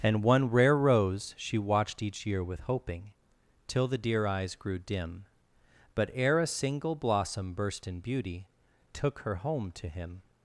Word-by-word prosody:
And 110 -1 +3
one 130 +2 +6
rare 125 +5 +7
rose 110 -8 +3
she 115 - -3
watched 105 -1 +1
each 105 -2 -5
year 100 -3 -1
with 90 -1 -8
hoping 105 -7 -5 0.6
Till 130 0 +1
the 130 +1 -1
dear 115 -3 0
eyes 95 -2 -2
grew 95 -3 -6
dim 90 0 -7 0.7
But - - 0
ere 135 +5 +4
a 165 - +3
single 145 +4 -2
blossom 100 - -1
burst 100 +1 -4
in 90 -1 -8
beauty 95 -5 -5 0.5
Took 145 -3 -2
her 105 -2 -4
home 120 - -4
to - - -9
Him. 90 +2 -11
105 Hz, 165 wpm, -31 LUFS, 95-125 Hz, 0.7 s, rare